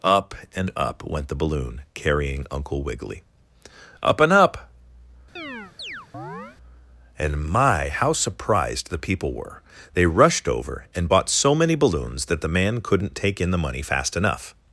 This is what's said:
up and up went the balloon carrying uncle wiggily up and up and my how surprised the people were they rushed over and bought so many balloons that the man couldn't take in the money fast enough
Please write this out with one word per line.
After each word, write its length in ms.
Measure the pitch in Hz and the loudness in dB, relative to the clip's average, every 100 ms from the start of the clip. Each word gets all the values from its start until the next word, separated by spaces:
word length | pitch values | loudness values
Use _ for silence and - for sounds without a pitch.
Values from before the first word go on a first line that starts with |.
up 300 | 95 98 95 - - | 6 4 2 -16 -12
and 160 | - 95 | -6 -4
up 280 | - 64 - | -2 -4 -4
went 240 | - 76 71 | -8 -6 -6
the 80 | |
balloon 460 | 69 78 76 62 62 - | -2 -2 -2 -4 -10 -14
carrying 540 | - 78 73 69 69 65 | -6 0 0 0 -6 -6
uncle 340 | 69 71 71 | -8 -6 -6
wiggily 400 | 69 - 50 50 _ _ _ _ - - - - | -6 -8 -10 -14 _ _ _ _ -20 -20 -20 -2
up 180 | - - | 0 4
and 140 | 156 | 6
up 380 | 196 185 - - - - - - - - 349 302 254 392 - 1077 679 - - - - 539 622 - - - - - - | 6 6 2 -18 -20 -20 -20 -20 -20 -18 -14 -12 -12 -14 -14 -12 -12 -14 -14 -12 -12 -14 -18 -20 -20 -20 -20 -20 -6
and 280 | 76 73 | -4 -2
my 440 | 76 98 139 82 71 | 0 2 2 2 -2
how 240 | - 135 | 0 0
surprised 800 | 160 - - - 101 60 60 - | 0 -4 -4 0 0 0 -6 -8
the 80 | 85 | -8
people 340 | - 135 73 | -4 -2 -4
were 300 | 58 - - _ - - | -6 -12 -16 _ -20 -6
they 120 | - 85 | 2 4
rushed 420 | 85 160 - - | 6 6 6 -2
over 380 | 58 60 65 - | -4 -4 -10 -8
and 140 | 90 85 | -4 2
bought 220 | 95 - | 2 2
so 260 | - 139 | 2 4
many 200 | 151 165 | 4 2
balloons 520 | 156 139 78 58 64 - | 4 2 2 -4 -8 -4
that 140 | 80 | -2
the 80 | 78 | 0
man 320 | 87 98 120 | 0 0 -2
couldn't 340 | - 95 98 | 0 0 0
take 260 | - 101 101 | -2 -2 0
in 100 | 90 | 0
the 80 | 90 | 0
money 240 | 73 64 | -2 -4
fast 340 | - 69 67 - | -2 -2 -2 -2
enough 380 | 98 60 - _ _ | -2 -2 -10 _ _